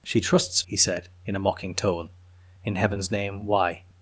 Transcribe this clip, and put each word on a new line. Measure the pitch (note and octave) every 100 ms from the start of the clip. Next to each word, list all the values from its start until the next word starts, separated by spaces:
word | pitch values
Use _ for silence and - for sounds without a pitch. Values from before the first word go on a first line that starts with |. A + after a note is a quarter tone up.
'She | - A#2
trusts,' | - F3+ - -
he | - G2+
said, | - F2 - - -
in |
a | G2
mocking | G2 - F#2+
tone. | E2+ G#2 E2+ E2 - - - - -
'In | - F#2+
heaven's | G#2 G2+ F#2+
name, | G#2 G2+ G2 G2
why? | G2+ F2+ E2+ - _